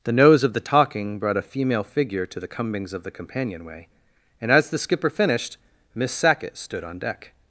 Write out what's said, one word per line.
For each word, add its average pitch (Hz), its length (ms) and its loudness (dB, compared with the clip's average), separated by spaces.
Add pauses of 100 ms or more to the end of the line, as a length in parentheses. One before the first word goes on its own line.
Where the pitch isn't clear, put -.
The 120 80 -4
nose 139 320 8
of 120 100 0
the 113 60 -4
talking 104 600 0
brought 101 180 0
a 98 60 -2
female 127 400 -2
figure 98 420 -2
to - 140 -14
the 90 80 -10
combings 104 440 -6
of 92 120 -10
the 95 80 -12
companionway, 85 760 -10 (540)
and 113 100 0
as 147 180 6
the 156 100 -4
skipper - 320 -2
finished, 147 460 -2 (360)
Miss 123 180 -4
Sackett - 460 0
stood - 260 -10
on 85 140 -12
deck. 107 360 -10 (160)